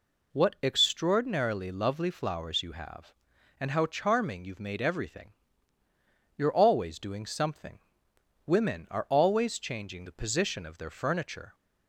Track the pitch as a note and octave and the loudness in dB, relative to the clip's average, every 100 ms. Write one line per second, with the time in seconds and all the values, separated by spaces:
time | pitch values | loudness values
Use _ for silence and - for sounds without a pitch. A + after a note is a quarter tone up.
0 | _ _ _ C3+ F#3+ - C3+ - F3 - | _ _ _ 2 2 2 0 4 4 4
1 | E3 G#3 B3 F3 A#2 G#2 F#2 F#2 A2+ D3 | 2 2 2 0 0 0 -4 0 0 2
2 | F3 - G#2+ E2+ E2 D#2+ E2+ D#2 D2+ - | -4 -2 -4 -4 -4 -4 -6 -10 -12 -14
3 | - _ _ _ _ _ C#3 D3+ D#3+ - | -18 _ _ _ _ _ -2 0 0 0
4 | G3+ A#3+ F#3+ F2+ F#2 F#2+ G2+ G2+ C3+ F3+ | 0 2 0 -6 -10 -8 -6 -2 -2 -2
5 | G2 - - _ _ _ _ _ _ _ | -6 -10 -18 _ _ _ _ _ _ _
6 | _ _ _ - D3 - A3 D#3 E2+ E2+ | _ _ _ -2 2 6 6 6 -2 -6
7 | G2 G2+ A2 - D#3 D3+ - - _ _ | -8 -8 -8 -2 -2 -2 -16 -18 _ _
8 | _ _ _ _ - F#3 G#3 E2+ D#2 G#2 | _ _ _ _ 0 2 2 -4 -4 -4
9 | - C#3 F3+ G#3+ A#3 - - A#2 G2+ F2+ | 2 6 6 4 0 -4 -8 -8 -8 -10
10 | F2+ - A2+ C3 G3 - E2 D#2+ D#2+ - | -12 -8 -2 0 0 -4 -10 -10 -12 -4
11 | C3 F3 - - - _ _ _ | -2 -2 -4 -10 -14 _ _ _